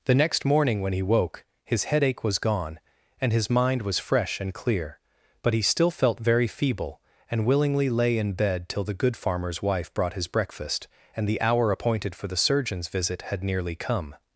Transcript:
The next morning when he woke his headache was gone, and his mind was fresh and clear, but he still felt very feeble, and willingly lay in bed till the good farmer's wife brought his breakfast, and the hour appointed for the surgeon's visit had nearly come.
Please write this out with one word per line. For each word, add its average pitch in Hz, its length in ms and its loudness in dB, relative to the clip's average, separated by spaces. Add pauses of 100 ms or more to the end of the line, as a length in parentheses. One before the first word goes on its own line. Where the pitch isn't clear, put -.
The 127 100 6
next 151 300 2
morning 139 360 2
when 95 120 0
he 95 100 0
woke 95 420 0 (180)
his - 220 -2
headache 143 380 0
was 107 160 0
gone, 87 400 -2 (420)
and 123 100 2
his 110 180 0
mind 123 340 2
was 101 160 -2
fresh - 420 0
and 95 120 -4
clear, 85 460 -2 (420)
but 117 120 2
he 113 80 0
still 165 300 2
felt 120 280 0
very 117 280 2
feeble, 98 520 -4 (300)
and 113 160 0
willingly 139 440 2
lay 120 280 2
in 104 160 0
bed 92 340 0
till - 160 -2
the 95 120 -2
good 123 200 0
farmer's 87 460 -2
wife 95 320 0
brought 90 220 0
his 87 120 -4
breakfast, - 600 -4 (280)
and 107 120 0
the 104 140 0
hour 117 300 2
appointed 104 460 0
for - 140 -8
the 92 80 -4
surgeon's 110 520 -2
visit 90 340 -4
had 92 200 -4
nearly 92 320 -2
come. 82 400 -4 (200)